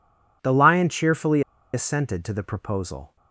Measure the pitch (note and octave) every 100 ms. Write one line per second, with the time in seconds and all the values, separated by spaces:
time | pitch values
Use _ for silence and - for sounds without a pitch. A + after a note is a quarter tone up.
0 | _ _ _ _ C3 C3 D3 F3 F3+ -
1 | D#3+ D3+ D#3 D3+ C3+ _ _ B2 - D3
2 | C#3 F2+ E2+ G2+ G2 G2 - G2 F2 C2+
3 | C#2 _ _